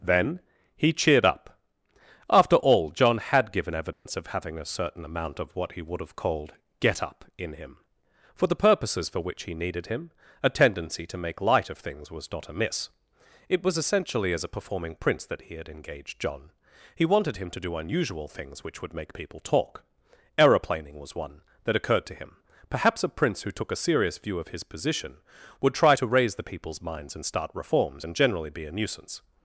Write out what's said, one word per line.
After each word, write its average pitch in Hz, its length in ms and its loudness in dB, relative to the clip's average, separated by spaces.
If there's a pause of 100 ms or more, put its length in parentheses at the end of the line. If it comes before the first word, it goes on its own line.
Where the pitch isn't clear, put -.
Then 90 400 2 (340)
he 156 180 2
cheered 143 320 6
up. - 340 0 (680)
After 185 260 8
all, 101 360 6
John 117 260 6
had 110 340 2
given 85 240 -2
evidence - 420 -6
of 82 100 -8
having 87 300 -6
a 78 80 -8
certain 85 400 -6
amount 80 340 -6
of 85 160 -8
what 90 180 -4
he 90 80 -10
would 82 180 -8
have 82 160 -10
called 78 380 -4 (260)
"get 107 240 2
up" - 220 -12 (120)
in 82 160 -8
him. 76 240 -16 (560)
For - 140 0
the 165 80 0
purposes 135 540 2
for 95 100 -4
which 87 240 -6
he 87 100 -8
needed 87 340 -4
him, 151 240 -6 (300)
a 135 80 2
tendency 90 580 2
to - 100 -10
make 85 220 -6
light 107 300 2
of - 80 -10
things 73 320 -12
was 80 220 -10
not 78 180 -8
amiss. - 400 -4 (600)
It 180 140 0
was 175 140 0
essentially 127 560 0
as 82 100 -2
a 82 100 -10
performing 85 420 -6
prince - 300 -2
that - 180 -10
he 82 120 -14
had 80 140 -12
engaged 78 520 -14
John. 71 300 -6 (440)
He 165 100 2
wanted 165 320 2
him 90 140 -8
to - 80 -10
do 85 180 -4
unusual 87 500 -4
things, 71 360 -14
which - 180 -12
would 82 120 -10
make 80 200 -8
people 82 260 -12
talk - 440 0 (540)
aeroplaning 90 560 4
was 73 200 -14
one 73 280 -8 (240)
that 110 100 0
occurred 110 300 2
to 92 100 -12
him. - 220 -16 (320)
Perhaps - 340 2
a 175 60 -2
prince - 340 0
who 101 80 -6
took - 180 -8
a 92 120 -4
serious 113 360 2
view 95 220 -4
of 80 80 -8
his - 160 -10
position 80 540 -6 (420)
would 135 140 2
try 151 220 6
to 131 120 0
raise 120 280 4
the - 80 -8
people's 82 400 -10
minds 78 320 -8
and 78 100 -10
start - 300 -4
reforms 78 500 0
and 85 140 -8
generally 92 340 0
be 78 160 -10
a 73 60 -10
nuisance. - 500 -6 (220)